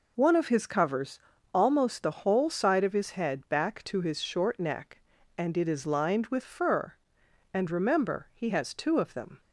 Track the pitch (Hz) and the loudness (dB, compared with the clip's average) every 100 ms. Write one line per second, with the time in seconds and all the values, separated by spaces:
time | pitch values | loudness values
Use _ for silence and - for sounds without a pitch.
0 | _ - 294 339 - 226 - 208 160 135 | _ 2 4 4 2 0 0 0 2 0
1 | 139 - _ _ _ 185 226 294 247 - | -4 -10 _ _ _ 2 4 4 2 0
2 | 160 - 202 220 311 - 202 190 196 202 | -4 -2 2 2 2 2 2 4 2 -2
3 | 202 - 160 135 - 147 175 - - 196 | -4 -4 -2 -4 -2 -2 -2 -6 -6 -4
4 | 170 147 - 175 196 - 165 120 - - | -2 -4 -4 -2 -2 -2 -4 -4 -8 -20
5 | _ _ _ - 170 170 165 147 147 147 | _ _ _ -6 -2 0 0 -2 0 0
6 | 156 208 220 262 - - 349 196 - - | 2 0 -2 -4 -6 -4 0 0 -2 -14
7 | _ _ _ _ _ 190 180 175 202 330 | _ _ _ _ _ -4 -2 0 2 2
8 | 202 - - _ 233 180 127 - 302 311 | 0 -4 -8 _ -2 -2 -4 -6 0 0
9 | 170 127 110 143 _ | 0 -6 -12 -16 _